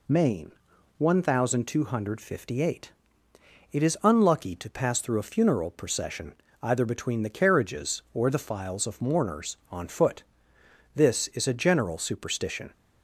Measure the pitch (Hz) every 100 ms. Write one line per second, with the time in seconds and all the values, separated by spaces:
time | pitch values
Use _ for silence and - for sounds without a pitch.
0 | - 156 151 92 76 _ _ _ _ _
1 | 151 180 165 127 127 123 117 156 151 120
2 | 104 110 - 95 - 120 160 - - _
3 | _ _ _ _ _ - _ 147 160 -
4 | 208 233 196 156 98 85 110 - 131 120
5 | - 110 - - 226 117 82 - - -
6 | 80 - - - _ _ 113 123 117 120
7 | - 117 107 - 190 175 98 76 - -
8 | _ - 127 139 - 104 95 95 - -
9 | 120 170 110 73 - - _ 90 85 -
10 | 160 - _ _ _ _ - _ _ 135
11 | 147 107 - - - 120 175 170 95 80
12 | - 110 - - 92 - 120 _ _ _